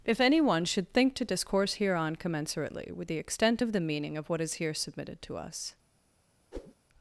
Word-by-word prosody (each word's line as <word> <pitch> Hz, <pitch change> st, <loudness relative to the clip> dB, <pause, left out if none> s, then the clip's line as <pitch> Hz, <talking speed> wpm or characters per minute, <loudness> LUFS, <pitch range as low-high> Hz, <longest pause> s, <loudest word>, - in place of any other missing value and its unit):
If 230 Hz, +2 st, +1 dB
anyone 255 Hz, -, +6 dB
should 190 Hz, +2 st, 0 dB
think 255 Hz, +3 st, +5 dB
to 250 Hz, -, -2 dB
discourse 195 Hz, 0 st, +1 dB
hereon 170 Hz, -6 st, 0 dB
commensurately 160 Hz, -3 st, -5 dB
with 175 Hz, -, -9 dB
the 160 Hz, -2 st, -3 dB
extent 225 Hz, +7 st, +2 dB
of 245 Hz, -3 st, 0 dB
the 205 Hz, -, +1 dB
meaning 150 Hz, -1 st, -3 dB
of 155 Hz, +1 st, -8 dB
what 165 Hz, -1 st, -1 dB
is 160 Hz, -1 st, -2 dB
here 155 Hz, -2 st, -3 dB
submitted -, -, -6 dB
to -, -, -9 dB
us. -, -, -8 dB
175 Hz, 180 wpm, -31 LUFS, 160-225 Hz, -, anyone